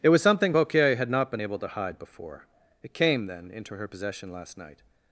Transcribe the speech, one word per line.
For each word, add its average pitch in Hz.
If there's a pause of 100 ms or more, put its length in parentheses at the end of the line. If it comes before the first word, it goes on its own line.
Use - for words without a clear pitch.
It 151
was 165
something 202
Vauquier 151
had 120
not 131
been 107
able 104
to 92
hide 92
before. 78 (380)
It -
came, 143
then, 90
into 101
her 101
possession 95
last 87
night. 76 (280)